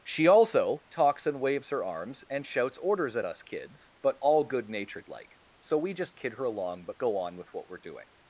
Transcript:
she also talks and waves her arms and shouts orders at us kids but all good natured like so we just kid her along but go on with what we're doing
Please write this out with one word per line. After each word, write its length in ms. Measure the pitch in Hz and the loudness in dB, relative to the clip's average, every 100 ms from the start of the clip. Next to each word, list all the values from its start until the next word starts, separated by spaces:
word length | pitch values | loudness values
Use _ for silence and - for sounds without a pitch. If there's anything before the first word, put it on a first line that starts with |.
she 240 | - - 160 | -6 4 8
also 580 | 208 220 127 90 151 _ | 8 8 4 2 -2 _
talks 340 | - 143 - | 2 2 4
and 160 | 156 143 | -4 0
waves 280 | 135 139 - | 0 -2 -2
her 140 | 139 | -4
arms 400 | 92 82 95 135 - | -4 -6 -8 -12 -8
and 180 | 139 139 | -8 -4
shouts 320 | 135 127 - | -2 -2 -2
orders 380 | 180 208 143 113 | -2 0 0 -2
at 100 | |
us 180 | 92 - | -4 -8
kids 500 | - - 69 - - _ | -10 -10 -10 -18 -20 _
but 160 | 135 - | -2 2
all 240 | 139 156 | 4 4
good 240 | 139 127 107 | 2 -4 -4
natured 400 | 107 101 - - | -8 -8 -10 -14
like 320 | 60 - _ _ _ | -18 -18 _ _ _
so 180 | - 156 | -2 -2
we 160 | 180 | 0
just 220 | 185 175 - | -4 -8 -6
kid 180 | 127 | -8
her 100 | 113 | -4
along 420 | 127 107 90 90 87 | -4 -4 -6 -6 -12
but 140 | - | -4
go 180 | 123 98 | -2 -2
on 180 | 90 90 | -4 -8
with 160 | - | -12
what 140 | 90 - | -12 -12
we're 100 | 90 | -16
doing 280 | 85 65 - _ | -14 -16 -20 _